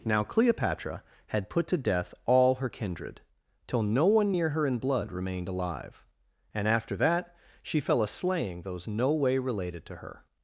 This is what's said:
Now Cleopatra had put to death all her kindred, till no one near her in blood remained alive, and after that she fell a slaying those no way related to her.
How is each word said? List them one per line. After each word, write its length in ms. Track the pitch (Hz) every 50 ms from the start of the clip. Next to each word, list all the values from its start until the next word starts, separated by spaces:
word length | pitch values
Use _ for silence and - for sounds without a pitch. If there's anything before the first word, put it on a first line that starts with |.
| -
Now 200 | 113 110 107 107
Cleopatra 800 | - - 220 247 247 226 - 127 92 80 - - 78 78 90 - _ - - _
had 220 | _ - 107 98 -
put 180 | - 170 165
to 100 | - 185
death 360 | 156 123 107 92 90 87 - - _ _
all 300 | - 127 127 127 127 127
her 140 | 113 131 123
kindred, 520 | - - 113 95 87 - 82 55 - - - _ _ _ _ _ _ _ _
till 160 | - - 117 107
no 220 | 104 107 127 156
one 260 | 196 220 220 208 202
near 200 | 190 175 165 156
her 160 | 147 160 151
in 120 | 139 127
blood 340 | 113 113 131 135 117 87 85
remained 360 | - 90 92 95 92 92 90
alive, 580 | 95 92 92 90 90 80 62 - - - - _ _ _ _ _ _ _ _ _ _ -
and 140 | 107 101
after 280 | 107 113 113 - - 104
that 400 | 90 120 156 170 175 175 - - _ _ - - -
she 180 | _ - - 151
fell 220 | 139 - 160 123
a 60 | 107
slaying 540 | - - - - 180 185 175 127 95 87 87
those 260 | 87 98 90 90 -
no 240 | 110 104 107 123 139
way 260 | 156 156 139 127 131
related 480 | 135 127 131 117 101 90 90 85 82 -
to 120 | - 90
her. 280 | - - 92 87 - _ _ _ _